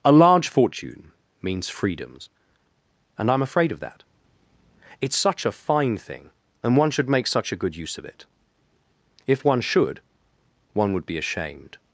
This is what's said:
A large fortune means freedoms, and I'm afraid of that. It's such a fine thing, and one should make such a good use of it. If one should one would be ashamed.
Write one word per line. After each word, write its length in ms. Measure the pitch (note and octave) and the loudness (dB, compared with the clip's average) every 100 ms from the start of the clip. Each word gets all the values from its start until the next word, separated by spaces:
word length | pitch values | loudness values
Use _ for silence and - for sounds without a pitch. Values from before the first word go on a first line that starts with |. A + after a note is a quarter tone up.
A 80 | C#3 | 8
large 360 | D3+ E3+ F3+ - | 8 8 6 2
fortune 640 | - A#2 - B1+ - D#2 _ _ _ | 2 2 0 -14 -16 -20 _ _ _
means 260 | F#2 F#2 - | -6 -6 -8
freedoms, 600 | - G2+ D#2 B1 B1+ - _ _ _ _ _ _ _ _ - | -6 -6 -6 -12 -16 -20 _ _ _ _ _ _ _ _ -4
and 100 | A2 | 0
I'm 140 | C3+ | 0
afraid 280 | C3 F3+ E3 | 0 0 0
of 80 | D2+ | -4
that. 220 | B1 - _ _ _ _ _ _ _ _ - - | -12 -14 _ _ _ _ _ _ _ _ -20 -10
It's 180 | C3+ - | -6 -2
such 280 | G3+ - | -2 -2
a 60 | A2 | -6
fine 480 | - - D3+ C3+ G#2 | -4 -2 0 0 -2
thing, 320 | - C2 C#2+ _ _ _ | -8 -16 -18 _ _ _
and 140 | A#2+ C3 | 2 4
one 120 | D3+ | 2
should 200 | - B2+ | 0 0
make 180 | C3+ A#2 | 0 0
such 240 | B2 - | -4 -4
a 60 | F#2 | -6
good 180 | F#2 D#2+ | -6 -6
use 220 | D#2+ - | -12 -12
of 80 | C#2+ | -16
it. 180 | - - _ _ _ _ _ _ _ _ _ - | -20 -20 _ _ _ _ _ _ _ _ _ -2
If 160 | C3+ | 0
one 160 | C#3+ B2+ | 2 0
should 380 | - - C2 - _ _ _ _ _ _ _ | 0 0 0 -4 _ _ _ _ _ _ _
one 220 | G2+ G#2 | -2 0
would 120 | F#2+ D2 | -2 -4
be 120 | E2 | -8
ashamed. 640 | - - D#2+ C#2 C2+ - _ | -6 -6 -8 -12 -20 -20 _